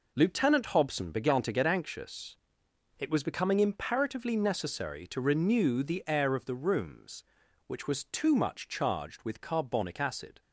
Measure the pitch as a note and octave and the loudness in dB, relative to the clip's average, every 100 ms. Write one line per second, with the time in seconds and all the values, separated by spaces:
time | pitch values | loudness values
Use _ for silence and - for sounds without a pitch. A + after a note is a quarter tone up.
0 | _ - F3 - F#3 C#4 - E3+ C#3 - | _ 2 4 6 4 4 4 2 2 -2
1 | F2 A2 C3+ C3+ A#2+ A2+ D3 F#3 - - | -4 0 2 2 2 0 2 0 -2 -10
2 | - - - - _ _ _ _ _ _ | -10 -12 -16 -18 _ _ _ _ _ _
3 | C#3 D#3 D3 - F#3 G3 G#3 G3+ - B3 | -2 0 -2 -2 2 4 2 0 -2 0
4 | C#4 B3+ A#3+ A3+ G#3 F#3 D3 - E2 D2 | 0 -2 -2 0 0 -2 -6 -6 -6 -8
5 | F2 C3+ C3 D3+ F3+ A#3+ D#3+ A#2+ C#3+ F3 | -8 -2 0 2 2 4 4 2 -2 -4
6 | - D3+ C#3 C3 - B2+ D#3 F3 E2 A#1 | -2 0 2 0 -4 -4 0 0 -2 -12
7 | G#1 - _ _ _ _ _ B2+ - C#3 | -18 -20 _ _ _ _ _ -8 -4 -4
8 | - - D#4 C4+ A2 - - - C3+ B2 | -6 0 2 4 2 -4 -12 -2 0 0
9 | - - A2+ - - D#3+ C3 A#2 F2+ - | -4 -8 -8 -8 -4 -4 0 -2 -2 -2
10 | C#3 - - - _ | -4 -4 -14 -18 _